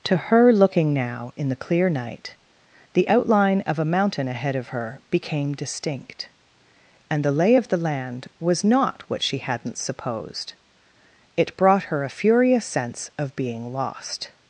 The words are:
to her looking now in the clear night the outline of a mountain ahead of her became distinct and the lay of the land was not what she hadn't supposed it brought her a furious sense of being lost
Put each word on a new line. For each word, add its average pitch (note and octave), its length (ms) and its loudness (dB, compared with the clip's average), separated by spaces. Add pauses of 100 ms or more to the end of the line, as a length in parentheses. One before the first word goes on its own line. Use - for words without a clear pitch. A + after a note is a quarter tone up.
to F#3+ 120 2
her A#3+ 340 6
looking F#3+ 420 4
now A#2+ 420 -4
in C#3 140 -2
the B2+ 60 0
clear F3 340 0
night B2 460 -6 (580)
the - 160 2
outline G3 580 2
of D3+ 120 -2
a D#3 80 0
mountain F3 420 0
ahead B2+ 280 -4
of B2 120 -4
her A#2+ 420 -8
became C#3+ 440 -2
distinct - 760 -10 (800)
and D3+ 140 0
the C#3+ 80 2
lay F3+ 240 4
of B3 140 2
the F#3 100 0
land C3 500 -6 (120)
was E3+ 240 0
not A#3 440 2
what - 140 -4
she - 180 -4
hadn't A#2+ 380 -6
supposed - 760 -8 (840)
it - 220 0
brought F#3+ 260 4
her C#3+ 200 -4
a C3+ 60 -4
furious A#3+ 560 2
sense - 540 -6
of C#3 180 -6
being A#2+ 360 -6
lost - 600 -8 (180)